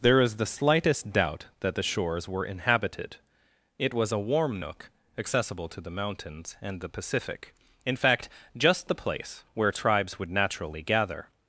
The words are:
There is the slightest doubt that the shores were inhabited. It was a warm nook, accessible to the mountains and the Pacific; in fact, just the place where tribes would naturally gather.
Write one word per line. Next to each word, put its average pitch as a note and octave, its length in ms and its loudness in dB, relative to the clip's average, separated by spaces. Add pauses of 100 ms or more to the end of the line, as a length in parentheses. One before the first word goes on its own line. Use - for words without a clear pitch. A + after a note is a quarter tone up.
There B2 180 8
is A#2 180 4
the A2 100 0
slightest D3+ 640 2
doubt E2 320 2 (140)
that - 160 -2
the G2 80 0
shores E2+ 440 -2
were F#2+ 160 -4
inhabited. G2 720 -2 (600)
It B2+ 160 0
was A2 180 2
a A2+ 60 0
warm A#2+ 420 0
nook, D2 340 -12 (260)
accessible G2 500 -4
to - 140 -12
the E2+ 80 -10
mountains F2+ 720 -8
and G2 180 -8
the F2+ 80 -8
Pacific; - 680 -6 (300)
in B2 140 -2
fact, B2+ 320 2 (260)
just D3+ 320 2
the F3 80 0
place - 480 -6 (100)
where G#2+ 180 2
tribes G2+ 460 0
would F2 140 -6
naturally F2+ 500 -2
gather. G2 460 0 (200)